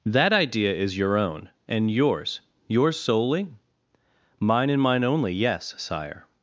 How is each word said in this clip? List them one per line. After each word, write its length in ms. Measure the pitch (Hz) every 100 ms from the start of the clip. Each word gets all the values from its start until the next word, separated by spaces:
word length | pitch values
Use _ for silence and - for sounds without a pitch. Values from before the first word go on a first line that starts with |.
"That 280 | 110 120 185
idea 400 | 208 147 113 101
is 240 | 87 98 95
your 180 | 98
own, 340 | 104 98 78 - _ -
and 240 | 110 110
yours 500 | 110 143 82 76 - _ _ _
yours 280 | 110 156 156
solely?" 520 | - 110 120 165 196 113 _ _ _ _ _ _ _ _
"Mine 300 | 104 117 135
and 120 | 139
mine 220 | 131 127
only; 300 | 123 156 110
yes, 420 | 92 120 87 - -
sire." 480 | - 82 76 85 _ _